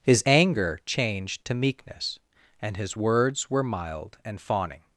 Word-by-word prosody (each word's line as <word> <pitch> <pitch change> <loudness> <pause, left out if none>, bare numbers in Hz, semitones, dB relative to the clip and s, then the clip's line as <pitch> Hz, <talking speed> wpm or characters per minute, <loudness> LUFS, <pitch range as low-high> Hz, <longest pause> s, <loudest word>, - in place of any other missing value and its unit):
His 125 -4 +6
anger 135 - +5
changed 100 -7 -3
to 130 - -2
meekness, 130 +1 -3 0.4
and 105 -1 -6
his 100 0 -6
words 120 +6 +1
were 135 0 +2
mild 85 -10 -7
and 105 -4 -10
fawning. - - -4
110 Hz, 145 wpm, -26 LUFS, 95-130 Hz, 0.4 s, His